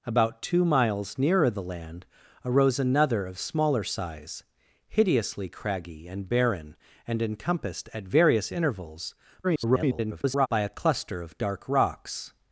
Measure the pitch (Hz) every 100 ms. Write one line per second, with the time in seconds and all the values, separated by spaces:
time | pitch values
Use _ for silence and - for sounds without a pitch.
0 | - 113 113 - - 175 175 143 117 101
1 | 101 - 139 190 135 101 90 87 82 85
2 | - _ - _ 127 127 135 131 127 139
3 | 151 110 92 92 - 156 156 127 95 -
4 | 87 78 73 - _ _ _ _ _ -
5 | 196 131 101 - 95 - 110 95 85 78
6 | 87 95 95 120 123 92 76 - _ -
7 | - 117 113 107 - 175 98 85 - 110
8 | 95 135 170 113 - 180 160 95 80 80
9 | - _ _ _ 185 165 117 127 143 -
10 | 110 85 135 131 131 110 104 - 165 139
11 | - 90 82 - 104 98 - 139 101 -
12 | - - - _ _